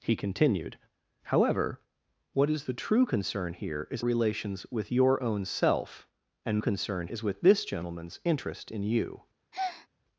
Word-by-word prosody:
He 115 - +2
continued, 100 - +1 0.5
"However, - - +2 0.5
what 140 +2 +4
is 155 -2 0
the 130 - -3
true 220 - +3
concern 100 - -2
here 75 -3 -5
is - - -4
relations 110 -5 0
with 110 -4 -3
your 130 +1 +4
own 110 -5 -1
self, 95 - 0 0.4
and 105 0 0
concern 100 -5 -1
is 115 +2 -7
with 100 -2 -2
this 200 +3 +7
gentleman's 85 0 -7
interest 160 -8 -2
in 105 -3 -4
you. 115 +3 -1
110 Hz, 140 wpm, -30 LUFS, 95-130 Hz, 0.5 s, this